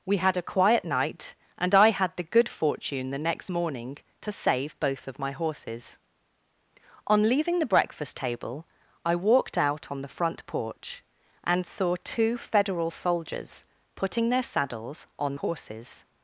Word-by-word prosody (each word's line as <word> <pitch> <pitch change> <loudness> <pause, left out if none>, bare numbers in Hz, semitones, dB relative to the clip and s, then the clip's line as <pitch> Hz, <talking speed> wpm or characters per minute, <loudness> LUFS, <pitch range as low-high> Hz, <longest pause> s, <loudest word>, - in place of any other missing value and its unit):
We 200 +1 +2
had 185 0 +3
a 180 - 0
quiet 195 +6 +4
night - - -2 0.2
and 180 +2 +3
I 210 +3 +10
had 190 -3 0
the 175 - -2
good 230 +8 +4
fortune 135 -3 -2
the 140 - -3
next 165 +4 -2
morning 145 -7 -3 0.2
to 210 - -4
save 145 -7 0
both 135 -3 -2
of 135 +2 -9
my 135 0 -2
horses. 135 -6 -5 1.1
On 210 0 +5
leaving 310 +9 +2
the 315 -7 -1
breakfast 150 -4 +2
table, 125 +4 -5 0.4
I 170 0 +3
walked 215 +9 +3
out 145 0 0
on 140 -1 -5
the 140 -1 -11
front 170 -1 -2
porch, - - -6 0.4
and 180 +1 +2
saw 180 -1 +1
two 230 +1 +1
Federal 195 -8 +1
soldiers 170 -1 -2 0.3
putting 230 +4 0
their 255 +1 +3
saddles 135 - -3
on 140 -1 -2
horses. 120 -6 -6
170 Hz, 155 wpm, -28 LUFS, 140-205 Hz, 1.1 s, I